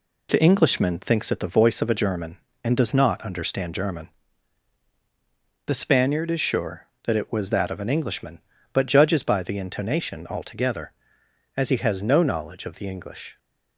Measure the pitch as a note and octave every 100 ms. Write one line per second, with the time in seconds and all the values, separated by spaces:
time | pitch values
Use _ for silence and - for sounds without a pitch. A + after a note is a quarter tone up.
0 | _ _ - - E3 G3 D#3 - F#2 F2
1 | - A2+ - G2 F2+ A2+ A2+ - A2+ A2
2 | G2+ F2+ D#2+ E2+ _ _ A#2+ B2 A#2+ C3+
3 | C3 F2 A2 F2 E2 - F2 E2+ F#2+ E2+
4 | D#2+ _ _ _ _ _ _ _ _ _
5 | _ _ _ _ _ _ - C#3 - C3
6 | C3 D3 E3 E3 - F#2+ E2+ F2+ _ _
7 | - A2 - G#2+ F#2+ G#2 F#2 F2+ G#2 D3+
8 | C3 - E2 E2+ _ _ _ - C3 C#3
9 | D#3 D#3 - G2+ F#2 G2+ F#2 - G2+ D#3+
10 | - D#2+ E2 F#2 - G#2+ B2+ G2 D2 _
11 | _ _ _ _ _ - C3 B2+ B2 F#2+
12 | G#2 D3+ D#3 E2+ D#2+ E2 F2 - G2 F#2+
13 | E2+ D#2+ - - _ _ _